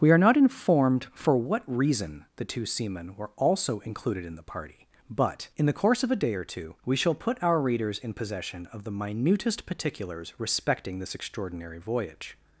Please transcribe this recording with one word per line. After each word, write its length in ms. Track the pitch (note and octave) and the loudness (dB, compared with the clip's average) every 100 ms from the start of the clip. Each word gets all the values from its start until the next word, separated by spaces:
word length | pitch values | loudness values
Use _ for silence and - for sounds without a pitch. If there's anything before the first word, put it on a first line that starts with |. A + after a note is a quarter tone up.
We 80 | D#3 | 8
are 80 | E3 | 8
not 180 | G3 | 8
informed 680 | C4+ C4+ - - D#3 C3 B2+ - | 8 6 4 4 6 6 2 -2
for 240 | - - C3 | -2 2 2
what 240 | A#2+ A3+ - | 2 -4 -2
reason 580 | B2 C#3+ A#2 E2 D2+ - - | 0 2 2 -2 -10 -18 -10
the 80 | |
two 200 | A2+ - | -6 -6
seamen 500 | G#2+ - A2 F2+ E2+ | -6 -4 -4 -6 -10
were 140 | G2 G#2 | -10 -12
also 460 | - C#3 F#3 - G#2+ | 0 2 2 -2 -4
included 440 | - G#2 - F#2+ | -6 -4 -4 -4
in 80 | E2+ | -6
the 80 | D#2+ | -12
party, 460 | D#2+ F2+ D#2 - _ _ _ | -10 -10 -10 -18 _ _ _
but, 420 | A2+ A#2 - - - | 0 0 -2 -12 -2
in 100 | D3 | 0
the 100 | - | 2
course 240 | G#3 B3 | 2 2
of 80 | A#3 | 0
a 60 | |
day 180 | A#3 C#3 | 0 0
or 100 | G2 | -2
two, 320 | F2 - D#2+ - | -6 -10 -12 -10
we 120 | - | -2
shall 180 | C3+ F3 | 0 0
put 280 | D#3 - B3 | 0 -4 0
our 180 | F3 E3 | 2 2
readers 380 | C3+ A#2 G#2+ G2+ | 2 0 -2 -4
in 160 | A#2 | -8
possession 520 | G#2 G#2 G2 - F2+ F2 | -6 -6 -6 -8 -10 -12
of 100 | A2 | -10
the 60 | G#2 | -8
minutest 760 | G2+ G#2 G#2+ C#3 G3+ A#3 - - | -6 -4 0 2 2 0 -4 -8
particulars 680 | F3 D#3 - F#2 E2+ E2 - | -6 -6 -6 -8 -8 -12 -8
respecting 580 | A2+ - - C3 - F#2 | -4 -2 0 -2 -4 -8
this 160 | F#2 | -8
extraordinary 640 | - - - F#2 E2+ E2 E2 | -8 -10 -8 -8 -8 -10 -10
voyage. 580 | F#2+ A#2+ F2 D2+ - - _ _ | -4 -4 -4 -10 -16 -16 _ _